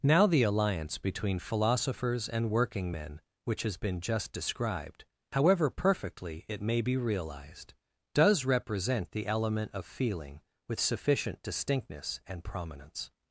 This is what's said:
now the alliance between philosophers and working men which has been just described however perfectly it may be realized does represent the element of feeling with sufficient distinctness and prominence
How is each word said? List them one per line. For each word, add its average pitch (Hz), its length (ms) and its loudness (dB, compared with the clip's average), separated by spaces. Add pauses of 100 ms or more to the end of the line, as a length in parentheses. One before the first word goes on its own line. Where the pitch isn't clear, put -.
now 160 220 6
the 170 160 6
alliance 101 560 2
between 98 400 0
philosophers 117 880 0
and 113 220 -2
working 104 420 0
men 78 300 -8 (240)
which 113 180 -2
has 107 140 -2
been 92 240 -2
just 110 300 -2
described 87 760 -6 (280)
however 165 380 4
perfectly 85 760 -2
it 107 160 -6
may 117 180 2
be 127 160 0
realized 80 760 -4 (400)
does 156 300 6
represent 113 680 0
the 107 160 -4
element 110 480 0
of 95 100 -4
feeling 80 560 -4 (280)
with 120 120 -4
sufficient - 640 0
distinctness - 840 -4
and 90 180 -8
prominence 78 640 -8 (220)